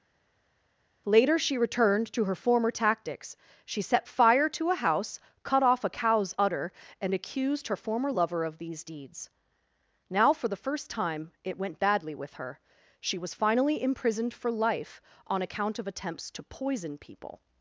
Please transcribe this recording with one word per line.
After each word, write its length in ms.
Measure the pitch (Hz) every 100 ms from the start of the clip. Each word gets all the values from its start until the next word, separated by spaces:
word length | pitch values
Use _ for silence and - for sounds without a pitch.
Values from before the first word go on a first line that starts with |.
| _ _ _ _ _ _ _ _ _ _
Later 320 | 208 220 254 320
she 200 | - 262
returned 520 | 226 - 220 202 226
to 120 | -
her 100 | 190
former 360 | 185 247 240 226
tactics, 640 | - 220 220 165 139 - - _ -
she 200 | - -
set 240 | 185 - -
fire 420 | - 226 254 302
to 220 | - 330
a 40 |
house, 440 | 359 220 160 214 - _ _
cut 180 | - 269
off 240 | 262 247
a 40 | 185
cow's 440 | - 226 226 190 -
udder, 340 | 202 160 170 - - -
and 120 | 190
accused 540 | 190 - 269 269 285 -
her 80 |
former 340 | 202 - 226 277
lover 360 | 220 170 170
of 140 | 160 156
these 260 | 165 156
deeds. 440 | - 156 135 - - _ _ _ _ _ _ _ _
Now 240 | 190 233
for 160 | 311 226
the 80 | -
first 340 | 262 294 -
time 420 | - 175 156 160 _
it 160 | 190 170
went 220 | 190 156
badly 340 | 196 208 156
with 200 | 143 147
her. 260 | - 127 135 _ _ _ _
She 180 | - 185
was 160 | 175
finally 480 | - 214 233 285 302
imprisoned 500 | 262 269 233 214 233
for 200 | - 240
life 500 | 226 226 185 151 - _ - -
on 160 | 196
account 380 | 185 - 208 208
of 80 | 196
attempts 420 | - 185 170 -
to 140 | -
poison 540 | - - 269 262 165 143
people. 440 | - 98 - - _ _